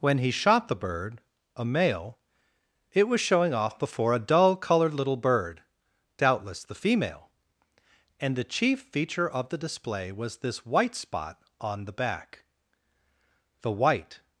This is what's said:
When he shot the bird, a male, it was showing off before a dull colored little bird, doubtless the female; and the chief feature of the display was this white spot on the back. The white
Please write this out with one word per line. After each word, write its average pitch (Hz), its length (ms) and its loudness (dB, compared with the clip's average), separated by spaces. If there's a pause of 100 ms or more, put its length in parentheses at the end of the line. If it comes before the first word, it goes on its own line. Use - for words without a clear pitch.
When 143 160 2
he 127 140 2
shot 220 360 4
the - 80 0
bird, 95 460 -8 (340)
a 120 80 -6
male, 117 540 -2 (760)
it 208 160 4
was 240 140 0
showing 175 320 2
off 110 240 -2
before 120 380 0
a 110 120 -4
dull 185 280 6
colored 165 400 2
little 135 200 0
bird, 113 460 0 (560)
doubtless 120 460 0
the - 100 -16
female; 135 560 -2 (880)
and 135 160 -2
the 123 80 -2
chief 262 380 0
feature 160 480 -4
of 127 200 -6
the 165 100 -6
display 104 520 -6
was 110 260 -8
this - 280 -6
white 170 300 0
spot - 480 -8 (180)
on 101 240 -6
the 101 80 -12
back. - 520 -6 (1160)
The 117 100 -4
white 110 500 -2 (180)